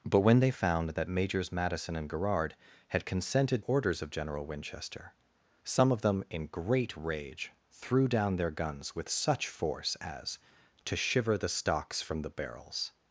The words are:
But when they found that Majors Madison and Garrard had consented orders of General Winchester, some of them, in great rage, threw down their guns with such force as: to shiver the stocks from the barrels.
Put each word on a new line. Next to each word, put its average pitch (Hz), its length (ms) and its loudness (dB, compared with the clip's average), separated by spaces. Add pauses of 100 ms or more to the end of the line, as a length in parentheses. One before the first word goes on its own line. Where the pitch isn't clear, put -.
But 98 180 6
when 113 180 8
they 131 120 4
found 82 400 0
that 82 160 -2
Majors 92 440 0
Madison 87 440 -2
and 78 140 -4
Garrard 80 460 0 (340)
had 92 160 -2
consented 127 580 0
orders 110 420 0
of 73 100 -6
General 73 340 -4
Winchester, - 680 -10 (500)
some 131 280 4
of 117 100 2
them, 98 280 4
in 80 180 -4
great 110 480 0
rage, 76 560 -6 (200)
threw 131 360 2
down 104 280 2
their 87 160 2
guns 78 440 -6
with 82 140 -6
such - 380 0
force - 480 -4
as: 71 420 -8 (480)
to - 100 -2
shiver 110 440 2
the 90 100 0
stocks - 540 -2
from 80 180 -4
the 73 80 -6
barrels. - 640 -8 (180)